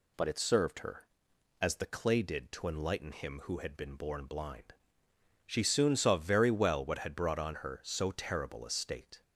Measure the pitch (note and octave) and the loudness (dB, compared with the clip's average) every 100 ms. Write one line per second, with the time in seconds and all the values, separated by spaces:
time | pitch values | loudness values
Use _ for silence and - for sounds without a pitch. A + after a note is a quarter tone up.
0 | _ - D#2 - - A#2 D#2+ - - - | _ -4 -2 -2 4 4 4 -2 -10 -10
1 | _ _ _ _ _ _ F#2 - - - | _ _ _ _ _ _ -2 0 -6 -2
2 | A#2 A#2 F#2 D2 - - F2+ D#2 D#2 G2 | 2 2 2 -4 -6 -4 -4 -2 0 -2
3 | D2+ D2 D#2 C#2+ - F2+ E2 C#2+ C#2+ C#2 | -4 -8 -8 -8 -6 -4 -6 -6 -10 -6
4 | D2 C#2+ C#2 D2 D2 C2 - - _ _ | -6 -6 -6 -6 -6 -10 -18 -20 _ _
5 | _ _ _ _ - - G#2+ - D3 C3+ | _ _ _ _ -4 0 2 4 4 6
6 | A#2+ F2+ D#2+ G2+ A#2+ G#2+ G2 D2 D#2+ D#2 | 4 4 4 6 6 6 4 2 -2 -4
7 | - D2+ E2+ D#2 D#2 D2+ C#2 C2 - - | -4 -2 0 0 -4 -4 -8 -8 -8 -2
8 | F#2+ - - E2 C#2 A1+ A#1+ - - B1 | -2 -2 -4 -2 -4 -8 -6 -4 -4 -8
9 | _ - _ | _ -20 _